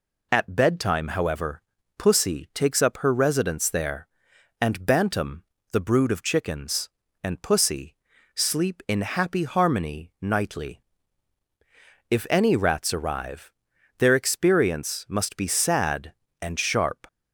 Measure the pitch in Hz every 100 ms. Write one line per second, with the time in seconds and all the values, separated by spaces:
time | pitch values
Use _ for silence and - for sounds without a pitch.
0 | _ _ _ 120 - 95 143 175 101 80
1 | 80 87 85 80 80 73 _ _ _ -
2 | 208 208 - 76 - - 143 - 135 -
3 | 139 123 139 135 90 80 - 87 76 67
4 | - _ _ _ _ _ 117 107 90 139
5 | 196 - 71 76 _ _ _ 107 92 123
6 | 131 98 - 160 - 76 71 - - _
7 | _ _ 95 87 - 202 - 69 71 _
8 | _ _ _ - - 151 185 180 - 101
9 | 104 - 180 185 151 185 175 113 78 76
10 | 82 _ 98 104 104 82 71 62 _ _
11 | _ _ _ _ _ _ _ _ - _
12 | _ 117 - 170 226 135 92 78 - 82
13 | 80 69 65 69 - _ _ _ _ _
14 | 127 131 - - 175 185 104 78 - -
15 | - 101 - - 92 - - 165 82 71
16 | 76 _ _ _ 85 85 - 117 78 -
17 | - _ _